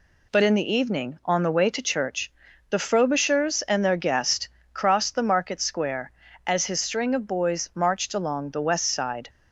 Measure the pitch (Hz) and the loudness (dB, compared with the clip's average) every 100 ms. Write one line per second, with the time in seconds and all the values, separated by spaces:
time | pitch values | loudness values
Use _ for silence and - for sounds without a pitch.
0 | _ _ _ 208 208 208 139 226 247 170 | _ _ _ 2 4 4 2 0 0 -2
1 | 123 156 - 175 170 160 202 247 254 160 | -4 -8 0 2 2 2 2 0 -4 -2
2 | 131 - - _ - - _ - - 226 | -2 -4 -10 _ -20 -20 _ -4 2 2
3 | 254 294 - 285 302 - - 202 196 180 | 4 2 2 0 0 -2 0 2 2 2
4 | 165 127 123 - - _ _ - 196 196 | 0 0 0 -4 -6 _ _ -2 2 2
5 | - - 233 185 180 185 - - 147 131 | 0 -2 2 0 0 -6 -6 -2 -4 -4
6 | 127 _ - - - 185 190 175 - 226 | -8 _ -20 -10 -2 -2 0 -4 -4 -2
7 | 247 262 208 185 175 170 - 170 170 185 | 0 -2 -2 0 0 -2 -6 0 0 0
8 | - 208 165 143 143 151 151 170 - - | -4 -4 -2 -4 -4 -4 -2 0 -2 -2
9 | 127 120 120 _ _ | -4 -6 -10 _ _